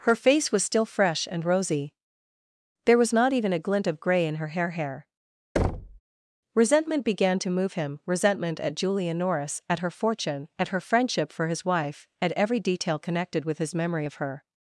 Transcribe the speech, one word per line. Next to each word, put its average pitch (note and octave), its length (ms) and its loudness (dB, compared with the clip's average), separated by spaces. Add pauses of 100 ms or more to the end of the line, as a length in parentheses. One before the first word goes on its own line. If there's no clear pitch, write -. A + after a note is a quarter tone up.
Her A#3 120 4
face C#4+ 360 4
was G3+ 120 2
still A3 220 2
fresh F#3 440 0
and E3 160 -4
rosy; F3 480 0 (920)
there A#3 120 8
was A#3 160 4
not B3 200 4
even G#3 200 0
a E3+ 60 -2
glint G3+ 260 -2
of E3 140 -2
gray F3+ 260 2
in D#3 120 -4
her D#3 100 -6
hair E3+ 240 -2
hair. C#3+ 340 -6 (1500)
Resentment D4 500 2
began F#3+ 360 2
to F#3 100 -4
move F#3 240 -2
him, D3 320 -6
resentment F3 560 0
at D3+ 120 -2
Julia F#3 400 -2
Norris, E3+ 540 -2
at E3+ 120 0
her F3 100 -2
fortune, D#3+ 580 -4 (100)
at F3+ 120 -2
her F#3 100 -2
friendship A3+ 500 0
for E3 180 -4
his E3 180 -4
wife, E3+ 420 -2 (140)
at F3 160 0
every G#3+ 220 0
detail F3+ 380 -2
connected E3+ 460 -4
with D#3 140 -4
his D#3+ 160 -4
memory E3 320 -2
of D3 120 -8
her. C#3 280 -6 (180)